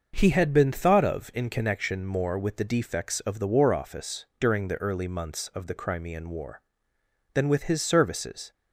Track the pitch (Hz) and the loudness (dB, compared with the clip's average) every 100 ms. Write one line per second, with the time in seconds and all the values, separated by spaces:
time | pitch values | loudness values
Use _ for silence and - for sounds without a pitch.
0 | _ - 196 170 165 143 139 - 175 202 | _ 4 4 6 4 4 4 4 4 6
1 | 117 92 - - 120 - 113 101 - 95 | 4 -2 -6 -6 -4 -2 -2 -2 -4 -4
2 | 95 95 90 95 101 - 107 120 117 85 | -2 -2 -2 0 -2 -2 -2 -2 -2 -6
3 | - - - 107 101 123 143 80 69 71 | -4 -6 -6 -4 0 4 4 2 -4 -12
4 | - - - _ 120 104 95 85 101 92 | -10 -12 -14 _ 0 2 -2 -4 -2 -2
5 | 92 90 82 - - - 90 - - 87 | -4 -6 -6 -10 -10 -10 -10 -8 -6 -6
6 | 85 82 82 82 67 55 _ _ _ _ | -6 -10 -8 -8 -10 -14 _ _ _ _
7 | _ _ _ 139 143 147 - 160 - 170 | _ _ _ 0 2 2 2 -2 4 4
8 | 110 - - - - _ _ | 4 -2 -10 -12 -18 _ _